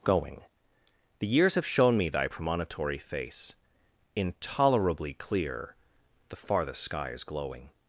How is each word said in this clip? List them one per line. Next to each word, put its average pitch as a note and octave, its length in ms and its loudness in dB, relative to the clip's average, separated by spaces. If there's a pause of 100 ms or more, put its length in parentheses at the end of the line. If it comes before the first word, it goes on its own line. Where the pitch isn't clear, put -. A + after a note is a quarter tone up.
Going, D2 380 2 (760)
The G#2+ 80 -2
years D#3 300 4
have F3 100 0
shown B2 320 6
me F2+ 100 2
Thy C#2+ 200 0
premonitory D#2+ 720 -2
face. - 580 -8 (640)
Intolerably F2+ 960 2
clear, C#2+ 640 -4 (500)
the - 80 -12
farthest D#2+ 460 -2
sky C#2+ 300 -6
is A#1+ 120 -10
glowing. C2+ 460 -8 (200)